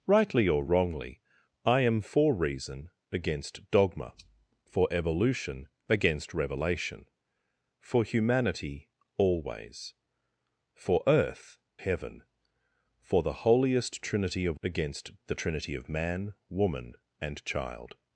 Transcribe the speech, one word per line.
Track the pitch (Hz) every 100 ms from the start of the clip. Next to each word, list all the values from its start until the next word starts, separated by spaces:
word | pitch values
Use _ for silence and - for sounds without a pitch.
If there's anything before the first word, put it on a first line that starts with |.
| -
Rightly | 208 208 127 95
or | 73
wrongly, | 69 87 90 78 62 - _ _ _ _
I | 117 127
am | 123 113
for | - 147 151
reason | 104 76 67 - 67 76 _ _
against | 92 82 73 - - -
dogma, | 104 98 - 60 - - _ _ _
for | _ 98 90
evolution | 87 82 82 123 127 - 67 - _ -
against | 107 92 76 -
revelation; | 82 69 69 80 87 - 52 - _ _ _ _ _ _ _
for | - 123
humanity | 107 117 110 127 117 82 73 71 _ _ _ -
always; | 98 87 69 55 55 - - _ _ _ _ _ _ _ _
for | _ - 87 -
earth, | 147 67 - - - _ -
Heaven; | 98 87 60 57 _ _ _ _ _ _ _ _
for | _ 92
the | 78
holiest | - 117 120 135 127 - -
Trinity | - 107 92 95
of | 87 78
against | 95 85 76 73 - - -
the |
Trinity | - 92 78 73
of | 67 64
Man, | 78 85 90 101 - _
Woman, | 87 101 67 60 - _ _
and | 76 73
Child. | - 76 64 58 60 - _